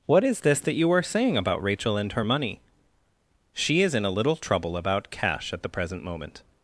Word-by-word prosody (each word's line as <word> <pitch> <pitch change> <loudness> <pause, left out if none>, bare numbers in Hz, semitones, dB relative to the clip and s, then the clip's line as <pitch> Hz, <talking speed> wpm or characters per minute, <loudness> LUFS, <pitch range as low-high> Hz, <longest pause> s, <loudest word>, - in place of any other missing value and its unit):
What - - +6
is 260 -6 +1
this 145 -1 +4
that 155 - -1
you 165 +2 +3
are 180 0 +4
saying 230 +7 +1
about 95 - 0
Rachel 100 +2 0
and 105 -1 -3
her 115 +1 -1
money?" 125 0 -1 0.9
"She 160 +6 +3
is 195 -7 +2
in 105 -3 +1
a - - +1
little 110 +12 +1
trouble 90 - -2
about 95 +3 -2
cash - - -2
at - - -8
the - - -6
present 90 0 -6
moment." 85 -5 -11
110 Hz, 215 wpm, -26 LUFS, 95-160 Hz, 0.9 s, What